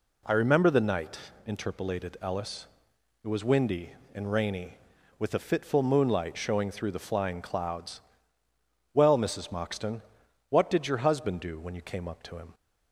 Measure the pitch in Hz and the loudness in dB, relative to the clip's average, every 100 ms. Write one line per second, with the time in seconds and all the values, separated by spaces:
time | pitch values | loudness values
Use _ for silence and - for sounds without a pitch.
0 | _ _ - 110 117 151 180 135 107 92 | _ _ 0 2 6 6 8 6 4 0
1 | 80 - - - - 104 104 - 95 90 | -4 -12 -18 -14 -8 -4 -6 -4 -4 -4
2 | 87 - 98 95 107 - - _ _ _ | -6 -8 -4 -4 -6 -12 -16 _ _ _
3 | _ _ 110 107 110 135 120 87 85 - | _ _ -4 -2 2 4 4 -2 -6 -18
4 | - 101 101 107 104 95 90 - _ _ | -14 -8 0 0 0 -2 -8 -16 _ _
5 | _ _ 107 - - 165 - 147 131 139 | _ _ -2 -2 0 -2 2 2 4 4
6 | 135 98 82 - - 104 101 - 107 90 | 4 2 -2 -6 -2 0 -2 -4 -6 -6
7 | - 107 95 87 - 95 87 85 85 - | -4 -2 -2 -6 -6 -4 -4 -8 -10 -18
8 | _ _ _ _ _ _ _ _ _ 143 | _ _ _ _ _ _ _ _ _ 6
9 | 151 139 104 - - 90 85 - 107 113 | 6 6 2 -4 -6 -6 -6 -6 -6 -6
10 | - _ _ _ _ 151 180 185 143 131 | -12 _ _ _ _ 2 4 0 0 0
11 | 147 147 110 87 87 80 85 87 - 95 | 0 0 -4 -6 -8 -10 -10 -10 -8 -8
12 | 85 82 - 85 82 - _ _ _ | -8 -12 -14 -14 -14 -20 _ _ _